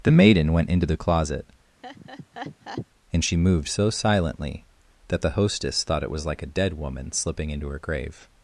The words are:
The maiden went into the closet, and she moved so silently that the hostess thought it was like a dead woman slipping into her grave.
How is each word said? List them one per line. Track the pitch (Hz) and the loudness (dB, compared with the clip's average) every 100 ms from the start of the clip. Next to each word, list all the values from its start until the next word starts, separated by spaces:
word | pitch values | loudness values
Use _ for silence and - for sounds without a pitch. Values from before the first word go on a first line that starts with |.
The | - | 6
maiden | - 101 95 78 | 8 8 8 6
went | 82 - | 4 4
into | 87 80 | 2 2
the | 78 | 0
closet, | - 82 78 69 - _ _ _ 254 - - 285 - 240 - - - - - _ _ | 2 2 0 -4 -8 _ _ _ -20 -18 -20 -20 -18 -14 -14 -14 -14 -12 -12 _ _
and | 85 | -2
she | - 85 | 0 2
moved | 87 87 73 | 4 2 0
so | - 104 | -2 -2
silently | - 110 101 80 - 73 - _ _ _ _ - | 0 0 2 0 -4 -10 -10 _ _ _ _ -6
that | 85 | -2
the | 80 | -2
hostess | 101 101 - 67 - | 0 0 0 -4 -4
thought | - 78 | -2 -4
it | 69 | -2
was | 76 78 | -6 -6
like | 73 | -6
a | 71 | -6
dead | 90 95 76 | -2 -2 -2
woman | 71 65 67 | -8 -8 -8
slipping | - 85 78 76 | -6 -6 -4 -6
into | 73 73 | -6 -6
her | 71 | -8
grave. | - 73 73 - - _ | -6 -6 -6 -12 -20 _